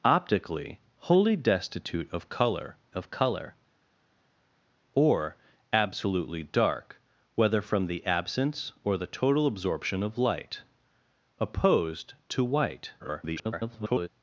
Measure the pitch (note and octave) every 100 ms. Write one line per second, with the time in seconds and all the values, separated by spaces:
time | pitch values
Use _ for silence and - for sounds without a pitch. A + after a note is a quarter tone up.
0 | B2 E3+ - G2 - D#2+ C#2+ - _ _
1 | - F3+ G#3 G3+ A#2 F#2 - - - E2+
2 | D#2 F2 - - B2 F2 F2 - _ F#2
3 | - - C3 F2 - _ _ _ _ _
4 | _ _ _ _ _ _ _ _ _ C#3
5 | D3+ F#2 D#2 - _ _ _ A2+ G#2 -
6 | G2+ F#2 D#2+ E2 D#2 A#2+ G#2 B1+ - -
7 | _ _ _ - A2 G#2 F#2+ G#2 F2+ F2
8 | G2 F2 F2+ - C#3 D3 - _ G#2 F#2
9 | F2+ - C3 C#3 D3 G2 F#2 D#2+ - F#2+
10 | G#2 A2 B2 - - - - _ _ _
11 | _ _ _ _ G#2+ - G3 C3+ E2 D#2
12 | - - _ - B2 C#3+ A#2+ C2+ - -
13 | - D2+ D#2+ E2 A2+ F#2 A#2+ - G#2+ B2
14 | F2 _